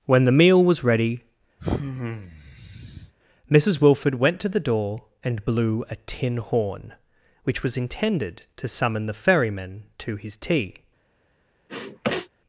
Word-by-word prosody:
When 130 -2 +5
the 125 - +5
meal 180 +6 +8
was 175 -5 +3
ready, 115 0 +1 2.2
Missus 150 +2 +5
Wilford 145 -1 +5
went 140 +8 +2
to 205 - -1
the 210 +2 -1
door 110 -5 -3 0.2
and 115 -4 -5
blew 115 0 -1
a 110 - -8
tin 120 +3 -5
horn, 110 -4 -4 0.5
which - - -3
was 135 -1 -2
intended 135 - -3
to - - -7
summon 110 -3 0
the 105 - -6
ferryman 105 - 0
to 115 - -7
his 105 +1 -11
tea. 140 - -3
120 Hz, 125 wpm, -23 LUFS, 110-150 Hz, 2.2 s, meal